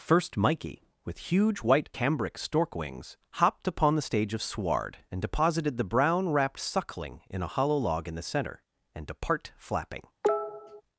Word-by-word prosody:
First 175 +2 +3
Mikey, 155 0 +1 0.2
with - - -9
huge 205 +4 +4
white 135 +6 +3
cambric 140 +5 -1
stork 160 +1 0
wings, 65 -6 -8 0.2
hopped - - +3
upon 150 0 +3
the 155 - +2
stage 110 -5 -1
of 110 - -3
sward - - -2
and 95 - -5
deposited 155 - +1
the 120 - 0
brown 160 - +3
wrapped 140 -2 +1
Suckling - - -4
in 95 -1 -5
a 85 - -4
hollow 145 +3 +2
log 80 - -1
in 85 - -7
the 80 - -7
center, - - -3 0.3
and 75 - -10
depart - - -3
flapping. - - -5
135 Hz, 165 wpm, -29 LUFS, 100-155 Hz, 0.3 s, huge